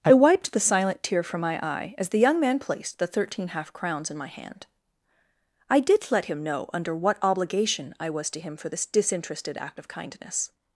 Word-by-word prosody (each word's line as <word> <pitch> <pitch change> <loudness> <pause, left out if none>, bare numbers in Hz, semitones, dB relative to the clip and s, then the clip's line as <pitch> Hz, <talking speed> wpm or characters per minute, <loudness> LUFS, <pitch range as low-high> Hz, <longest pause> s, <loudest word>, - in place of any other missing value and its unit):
I - - +10
wiped 305 +8 +7
the 230 - +1
silent 190 -3 +3
tear 180 -3 +1
from 175 0 -6
my 165 -1 -2
eye 155 -2 -5
as 190 -2 -3
the 215 - +1
young 275 +8 +6
man 265 -3 +3
placed 275 - -6
the 175 - -1
thirteen 195 0 -3
half 155 -3 -7
crowns 155 -3 -5
in 150 - -10
my 140 -2 -8
hand. - - -15 1.0
I 275 - +6
did 400 +5 +3
let 210 -6 +2
him 150 -3 -6
know 145 -3 -4
under 170 -1 -3
what 200 +5 +1
obligation 190 -4 0
I 160 - -5
was 155 -1 -4
to 155 - -8
him 155 -3 -11
for 165 - -8
this 160 +2 -3
disinterested 185 -7 -1
act - - -10
of - - -16
kindness. - - -5
180 Hz, 210 wpm, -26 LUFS, 160-215 Hz, 1.0 s, I